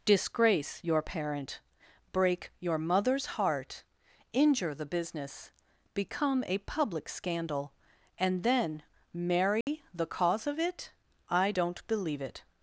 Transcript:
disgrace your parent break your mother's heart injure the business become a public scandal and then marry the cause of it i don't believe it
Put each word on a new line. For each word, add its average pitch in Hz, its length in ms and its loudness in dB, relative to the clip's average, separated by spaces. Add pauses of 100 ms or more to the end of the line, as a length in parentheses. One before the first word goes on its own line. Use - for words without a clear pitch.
disgrace 202 760 2
your 160 180 2
parent 147 580 -4 (520)
break 185 480 0
your 170 180 0
mother's 202 600 0
heart 151 460 -2 (500)
injure 262 400 4
the 147 120 -6
business 165 680 -6 (420)
become 262 540 0
a 190 120 0
public 196 480 -2
scandal 160 680 -4 (440)
and 185 260 0
then 196 400 0 (300)
marry 185 680 0 (100)
the 165 120 -2
cause 190 420 0
of 294 100 -2
it 339 340 -4 (380)
i 185 220 2
don't 180 380 -2
believe 175 340 -2
it 131 220 -8 (200)